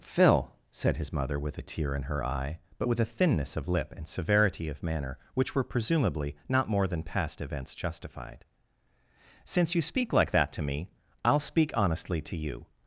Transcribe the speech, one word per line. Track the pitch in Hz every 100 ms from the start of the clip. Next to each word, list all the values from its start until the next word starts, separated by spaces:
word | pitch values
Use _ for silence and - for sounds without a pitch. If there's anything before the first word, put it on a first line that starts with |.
'Phil,' | - - 175 76 - _ _
said | - 85 69
his | 76
mother, | 76 67 71
with | 73 71
a |
tear | - - 73
in | 71
her | 69 73
eye, | 60 67 67 82 _ -
but | 120
with | 117
a | 110
thinness | - 180 87 69 -
of | 73
lip | 87 - -
and | 76
severity | - 82 104 104 - 78
of | 71
manner | 85 80 67 65 _
which | - 131 139
were |
presumably | - 123 107 165 107 76 73 - -
not | 131 -
more | 101 95
than | 85
past | 80 101 78 -
events | 73 71 65
justified; | - 85 - - - 57 57 - _ _ _ _ _ _ _ - -
'since | - - 170
you | 175
speak | - 254 240
like | 127 85
that | 85 73
to | -
me, | 73 71 85 _ _ _
I'll | 120 147
speak | - - 156 117
honestly | 95 80 - 85
to | 76 85
you. | 76 60 - _